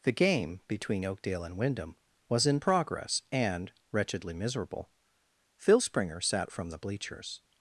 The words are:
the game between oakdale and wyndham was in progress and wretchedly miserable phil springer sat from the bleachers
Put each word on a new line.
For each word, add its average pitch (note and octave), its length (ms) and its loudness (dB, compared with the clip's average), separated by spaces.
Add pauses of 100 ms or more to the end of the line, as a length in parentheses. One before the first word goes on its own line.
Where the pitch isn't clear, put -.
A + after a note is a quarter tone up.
the C3 80 4
game A2 560 2
between G#2 380 -2
oakdale F#2+ 380 -4
and F2 160 -8
wyndham G#2+ 360 -2 (320)
was A#2 200 4
in D3 120 4
progress - 640 0 (100)
and G2 400 0 (200)
wretchedly G2 420 -2
miserable G#2+ 560 -6 (680)
phil G#3+ 220 6
springer F2 400 -2
sat - 320 -2
from F2 220 -8
the D#2+ 100 -10
bleachers - 600 -10 (200)